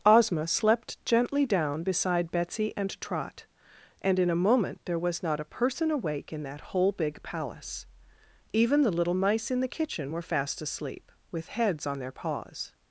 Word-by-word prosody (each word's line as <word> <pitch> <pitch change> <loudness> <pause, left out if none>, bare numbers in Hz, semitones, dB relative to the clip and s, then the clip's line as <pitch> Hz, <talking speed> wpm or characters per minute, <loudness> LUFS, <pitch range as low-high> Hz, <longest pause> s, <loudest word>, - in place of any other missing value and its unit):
Ozma 210 -8 +7
slept 220 +6 +2
gently 245 +5 +3
down 160 - +1
beside 175 -2 +1
Betsy 180 +5 -1
and 195 -1 -3
Trot, - - -5 0.6
and 190 -1 +3
in 180 -1 +4
a 170 - +2
moment 200 +5 +3
there 175 -1 -1
was 170 0 -1
not 155 -3 0
a 150 - -4
person 260 - 0
awake 160 - -2
in 150 -1 -5
that 140 +1 -8
whole 185 +1 +2
big 155 -6 -3
palace. - - -6 0.7
Even 235 +7 +5
the 245 -7 +4
little 175 0 +1
mice 205 +6 +1
in 250 - +1
the 255 - +1
kitchen 175 - -3
were 170 +1 -3
fast 140 -2 -1
asleep, 150 -2 -6 0.2
with 165 -2 -5
heads 200 -10 0
on 140 -1 -2
their 130 0 -6
paws. - - -6
180 Hz, 175 wpm, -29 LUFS, 160-225 Hz, 0.7 s, Ozma